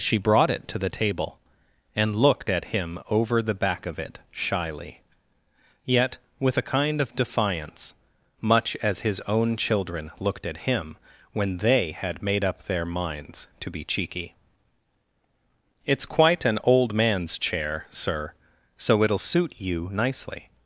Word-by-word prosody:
She 110 - +3
brought 105 +1 +5
it - - -3
to - - -4
the - - -1
table, 105 -5 -2 0.6
and 105 0 +2
looked 130 +1 +4
at 90 0 -1
him 85 -6 -2
over 115 +2 +3
the 110 -1 0
back 95 - -1
of - - -7
it - - -8
shyly, 80 -6 -4 0.8
yet 125 0 +3 0.2
with 130 -1 +1
a - - +1
kind 150 +3 +1
of 135 -5 -1
defiance 100 - -2 0.5
much 115 +1 +3
as 105 -4 0
his 105 -4 -1
own 115 +2 +1
children 90 -8 -1
looked - - -3
at - - -8
him - - -1 0.4
when 100 -4 -2
they 115 -5 +4
had - - -6
made 100 0 +1
up 90 -2 -2
their 90 -4 -1
minds 85 -4 -6
to - - -6
be - - -8
cheeky. 85 -1 -3 1.5
"It's 140 - +2
quite 165 0 +5
an 110 -3 +3
old 125 -3 +5
man's 105 -6 +2
chair, 75 0 -2
sir 75 0 -1 0.4
so 110 -2 +5
it'll 105 -2 +3
suit 170 -8 +2
you 85 -2 -3
nicely." 120 +7 -2
105 Hz, 150 wpm, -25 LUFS, 90-115 Hz, 1.5 s, brought